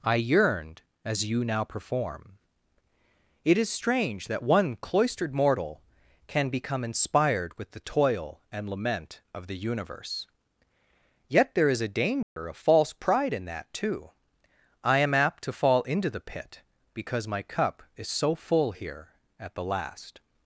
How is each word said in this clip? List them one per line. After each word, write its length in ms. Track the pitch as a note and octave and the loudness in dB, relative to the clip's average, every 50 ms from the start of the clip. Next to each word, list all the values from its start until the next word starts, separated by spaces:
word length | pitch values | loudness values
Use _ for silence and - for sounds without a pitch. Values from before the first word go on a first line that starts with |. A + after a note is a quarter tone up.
| - | 2
"I 120 | A#2 A#2 | 2 2
yearned 640 | A#2+ A#2 A#2 C#3+ G3 G#3+ E3 A2 F2 D#2 D#2+ D#2+ - _ _ _ _ _ | 2 2 4 4 4 4 4 2 -2 -6 -10 -16 -20 _ _ _ _ _
as 200 | A2+ A2+ G2+ G#2+ | -4 -2 -2 -2
you 200 | G#2+ A2+ A#2+ A#2+ | 0 0 0 0
now 180 | A#2 A2 A2 A2 | 0 0 -2 -2
perform. 760 | - - G#2+ - - B2+ B2+ A#2 E2+ D2 D2+ D#2 G2 F#2+ _ _ _ _ _ _ _ _ _ _ _ _ _ _ _ _ _ _ _ _ _ _ | -4 -6 -12 -6 -4 -4 -4 -2 -4 -8 -12 -16 -20 -20 _ _ _ _ _ _ _ _ _ _ _ _ _ _ _ _ _ _ _ _ _ _
It 100 | D#3 E3+ | 2 4
is 140 | G#3 A3+ - | 4 2 -2
strange 580 | - - - A#3 B3 C4 A3 C3+ G#2 F#2+ - | -4 -4 -2 -2 0 0 -2 -2 -4 -8 -6
that 140 | - A2 G2+ | -6 -6 -4
one 340 | - A#2+ D#3 G3 G3 D3 A#2 | 2 4 4 4 4 2 -4
cloistered 580 | - - - - F#3+ A#3 B3 - - F#3 D3 C3 | -6 -8 0 2 2 2 2 0 -4 -6 -4 0
mortal 480 | C#3+ C#3 C#3+ C3 A2 E2 D2+ D#2 - _ _ _ _ _ _ _ _ _ | 2 2 2 2 2 -2 -8 -10 -14 _ _ _ _ _ _ _ _ _
can 240 | - - D3+ C#3 C3 | -4 -2 0 0 0
become 340 | B2+ B2+ - - C#3 C3 B2 | -2 -4 -4 -4 -4 -4 -4
inspired 720 | A#2 A2+ - - - - D3 D#3 D3 A#2+ F#2+ F2 E2+ - - | -4 -2 -2 -2 4 4 4 4 4 2 0 -2 -6 -8 -12
with 120 | G2+ _ | -14 _
the 100 | - A2 | -12 -14
toil 600 | _ - - D3+ C#3+ C3+ A#2 F#2 D#2+ D2 - _ _ _ | _ -2 2 2 4 4 2 0 -4 -10 -12 _ _ _
and 160 | - G#2 G#2 | -10 -8 -6
lament 540 | G2+ G2 F#2+ G#2+ A#2+ A2+ F2 D#2+ _ - - _ _ - | -6 -6 -4 -2 -4 -4 -4 -8 _ -20 -20 _ _ -14
of 100 | F2 F#2 | -14 -10
the 120 | F#2 G2 | -8 -8
universe. 680 | F2+ G2 A2+ A#2+ A2 F2+ - - - - - - - - _ _ _ _ _ _ _ _ _ _ _ _ _ _ _ _ _ _ _ _ | -6 -4 -4 -4 -4 -6 -10 -12 -14 -10 -10 -10 -10 -10 _ _ _ _ _ _ _ _ _ _ _ _ _ _ _ _ _ _ _ _
Yet 260 | _ C3 A3+ C4 - _ | _ 4 4 4 6 _
there 160 | - D#3 C#3+ | 2 4 4
is 120 | C3 A2+ | 2 2
a 140 | A2+ G#2+ G2 | -2 -2 -2
danger 520 | G#2+ B2 G3 C4 C#4+ - _ _ - E2 | -2 0 0 -2 -4 -6 _ _ -10 -10
of 100 | E2 - | -10 -12
false 360 | - - - D#3+ D#3+ D#3 - - | -2 4 6 6 6 6 2 -4
pride 400 | _ - - G3 B3+ C#4+ C4 D3 | _ 0 0 2 2 0 -2 -4
in 120 | G2 F#2 | -4 -6
that, 260 | E2+ E2 D#2+ - _ - | -8 -8 -10 -10 _ -10
too. 360 | - - A3 F#3 - - - _ _ _ _ _ _ _ _ _ _ _ _ _ _ - | -6 -4 -4 -4 -6 -8 -16 _ _ _ _ _ _ _ _ _ _ _ _ _ _ 0
I 140 | A#2+ C3 | 2 4
am 160 | C#3 D3 C#3+ C#3 | 4 4 2 4
apt 300 | C3+ C#3+ D#3+ - - - | 2 2 2 0 -4 -10
to 100 | - B2 | -10 -4
fall 300 | - - C3+ B2+ B2+ - | 2 4 4 4 4 2
into 260 | B2+ D3+ G3 G3 D3+ | 0 -2 -2 -2 -2
the 120 | - F2 | -4 -6
pit 420 | _ - - - - _ - - _ _ _ _ _ _ _ | _ -8 -12 -12 -12 _ -18 -20 _ _ _ _ _ _ _
because 320 | A2+ G#2+ - B2 A#2+ G#2+ | -12 -8 -4 -4 -4 -4
my 160 | G#2+ G#2 G2+ - | -4 -6 -6 -6
cup 400 | - - - D3+ G2+ - - - _ _ | -4 0 0 0 0 0 -6 -20 _ _
is 140 | - A2+ - | -12 -8 -6
so 240 | - - D3+ D3 E3 | -2 0 2 0 0
full 380 | - - - E3 E3 D3+ A#2+ | -2 0 2 2 4 4 2
here 420 | F#2+ - G2 D#2+ C#2 D2+ E2 _ _ _ _ _ _ _ | -2 -6 -10 -10 -10 -12 -18 _ _ _ _ _ _ _
at 140 | G2+ F#2 _ | -14 -10 _
the 100 | - F2+ | -6 -2
last. 560 | F#2 G2 F#2+ D#2 C2 - - - - _ - _ _ _ _ _ | -2 -2 -2 -4 -6 -10 -14 -18 -18 _ -20 _ _ _ _ _